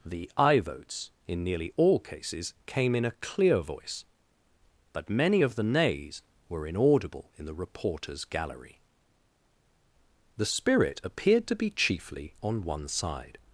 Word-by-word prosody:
The 85 +1 -10
"aye" - - +7
votes, - - -8 0.2
in 85 0 -4
nearly 85 -2 -3
all 175 +4 +6
cases, - - -8
came 125 -2 +1
in 120 0 +1
a 120 - -1
clear 190 -3 +3
voice, 85 - -8 0.9
but - - -8
many 165 - +4
of 125 -4 +2
the 110 - -2
"nays" 115 - +1 0.3
were 80 -3 -7
inaudible 130 - +2
in 75 - -13
the 80 - -10
reporters' 70 - -6
gallery. 65 -5 -8 1.6
The - - -1
spirit - - +2
appeared 220 +4 +3
to 235 - 0
be 215 0 -1
chiefly 85 - -1
on 105 -1 -3
one 75 -3 -6
side. - - -5
105 Hz, 140 wpm, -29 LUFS, -, 1.6 s, aye